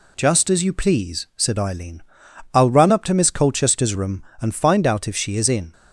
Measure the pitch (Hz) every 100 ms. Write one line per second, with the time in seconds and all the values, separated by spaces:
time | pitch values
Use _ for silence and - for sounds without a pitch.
0 | _ - 135 165 - 180 190 185 202 147
1 | 87 82 - - - 104 98 87 85 82
2 | - _ - - - 131 127 131 170 220
3 | - 185 175 - 143 - 139 - 120 98
4 | 95 95 - - 113 - 151 202 156 107
5 | - - - 101 113 120 82 _ _